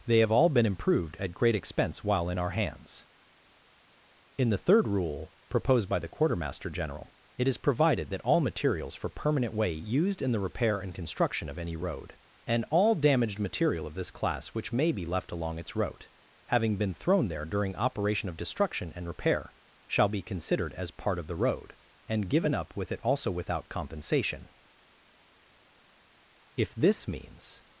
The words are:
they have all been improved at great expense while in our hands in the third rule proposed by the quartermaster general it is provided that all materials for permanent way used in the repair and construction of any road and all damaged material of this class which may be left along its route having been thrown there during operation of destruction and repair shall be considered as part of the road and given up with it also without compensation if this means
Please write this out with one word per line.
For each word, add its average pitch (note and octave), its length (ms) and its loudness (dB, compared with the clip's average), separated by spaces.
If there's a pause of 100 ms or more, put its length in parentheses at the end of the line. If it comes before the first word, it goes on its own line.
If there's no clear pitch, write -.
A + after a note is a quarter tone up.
they A#2 140 6
have G#2+ 120 6
all C3+ 180 6
been B2 160 4
improved G2 520 0
at F#2 180 -4
great A#2 200 4
expense G2 480 -2
while F#2 260 2
in F2+ 100 -2
our F2+ 120 0
hands - 540 -4 (1300)
in B2 120 4
the G#2 80 4
third F#3+ 300 4
rule E2+ 460 -2 (160)
proposed A#2 400 2
by F#2+ 100 0
the D#2+ 100 -4
quartermaster F2+ 600 -2
general D2+ 440 -6 (240)
it B2 100 2
is C3 100 2
provided B2 520 2
that F2+ 120 -4
all D3 180 2
materials F#2 560 0
for - 140 -6
permanent C#3 440 -2
way G#2+ 180 2
used A2+ 500 -2
in C3 100 0
the A2+ 80 2
repair G2+ 400 0
and G2 140 -6
construction F2 560 -2
of D2 80 -8
any E2+ 180 -4
road D#2 420 -6 (280)
and A#2 240 0
all G3+ 240 4
damaged B2+ 460 2
material F#2+ 480 0
of D2+ 80 -8
this F#2 160 -2
class D#2+ 380 -2
which - 240 -4
may D3 180 2
be G2+ 140 -2
left F2+ 260 -2
along E2 260 -4
its - 180 -8
route G#2+ 340 -4 (380)
having A2 300 2
been G2 160 0
thrown E3+ 360 2
there D#2 160 -4
during G2 300 0
operation G#2 540 0
of E2 80 -8
destruction F2 580 -2
and F2 120 -6
repair E2+ 460 0 (340)
shall G#2 220 2
be G#2 120 -2
considered F2+ 520 -2
as F2+ 180 -6
part F#2+ 260 -2
of E2 100 -6
the E2+ 80 -4
road F#2+ 380 -2 (340)
and G#2+ 220 0
given E3 240 2
up E2+ 220 -4
with F#2+ 160 -4
it G2+ 100 -6
also B2 300 0
without F2 380 -4
compensation D#2+ 800 -2 (2000)
if A2 180 -2
this F3 320 2
means - 560 -8 (180)